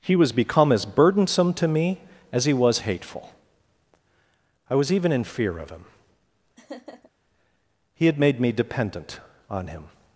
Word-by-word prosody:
He 185 - +1
was 165 -8 +4
become 140 +5 +3
as 105 -4 +2
burdensome 180 - +3
to 170 0 -1
me 165 +3 -1 0.3
as 125 +2 0
he 150 - +3
was 120 -3 +2
hateful. 95 -7 -9 1.4
I 125 - -2
was 140 +4 +1
even 185 -3 +1
in 130 -5 0
fear 100 -8 -5
of 80 - -15
him. - - -19 2.1
He 165 - 0
had 160 -3 +2
made 145 -3 +2
me 120 -1 +1
dependent 115 -3 -6 0.3
on 95 -3 -8
him. 75 0 -15
135 Hz, 150 wpm, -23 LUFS, 115-165 Hz, 2.1 s, was